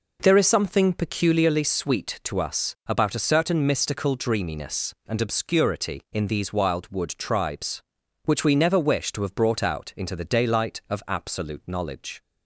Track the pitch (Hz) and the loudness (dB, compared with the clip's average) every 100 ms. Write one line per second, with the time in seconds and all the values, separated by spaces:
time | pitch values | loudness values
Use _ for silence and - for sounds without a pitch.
0 | _ _ 190 196 190 208 202 202 190 175 | _ _ 6 6 6 2 2 2 2 2
1 | 165 - 170 165 160 151 147 - 147 117 | -4 0 2 4 4 2 0 -4 0 0
2 | - - - 95 78 - - - - 107 | -2 -10 -4 -2 -2 -4 -6 -8 -4 0
3 | 107 113 - 156 165 170 143 135 - - | 0 0 2 2 2 2 2 0 -2 -2
4 | 143 131 - 110 85 78 69 - - - | -2 -2 0 0 -2 -6 -6 -6 -8 -10
5 | - 107 110 - - 165 123 80 - 71 | -6 -4 -2 -4 0 2 2 0 -6 -8
6 | _ 107 104 104 98 104 95 87 - 95 | _ -4 0 0 0 0 2 0 -4 -4
7 | 85 - - 107 82 73 - - _ _ | -4 -6 -2 0 0 -4 -10 -10 _ _
8 | _ _ - 151 151 143 165 185 147 104 | _ _ -2 2 4 4 4 4 2 0
9 | - - 98 - 113 110 92 73 - - | -2 -4 -4 0 0 2 -2 -4 -8 -8
10 | 95 85 85 117 123 113 113 - _ 101 | -6 -6 0 0 2 0 -2 -8 _ -6
11 | - 92 - - 78 73 - 90 82 69 | -4 -6 -6 -8 -6 -8 -6 -4 -4 -8
12 | - - _ _ | -12 -14 _ _